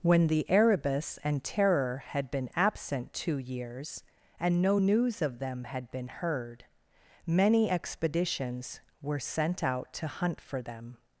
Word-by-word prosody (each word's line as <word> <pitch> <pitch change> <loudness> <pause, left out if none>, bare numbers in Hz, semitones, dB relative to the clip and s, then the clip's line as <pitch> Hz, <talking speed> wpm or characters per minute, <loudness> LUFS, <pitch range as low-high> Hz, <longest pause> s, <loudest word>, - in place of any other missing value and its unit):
When 170 -1 +6
the 155 -1 +1
Erebus 185 -9 +4
and 145 -2 -1
Terror 140 -12 +2
had 140 -3 -3
been 135 -3 -3
absent 165 -9 0
two 160 -4 -2
years, 125 +1 -7 0.4
and 175 +1 +2
no 195 +2 +4
news 210 +2 +3
of 135 -6 -2
them 130 -2 -5
had 130 -1 -7
been 130 -1 -6
heard, 125 -6 -5 0.6
many 210 +6 +5
expeditions 160 -8 -2 0.2
were 145 0 -3
sent 160 +6 -2
out 125 -1 -2
to 160 - -4
hunt 175 +3 -2
for 135 -2 -6
them. 120 0 -11
145 Hz, 145 wpm, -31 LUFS, 125-175 Hz, 0.6 s, When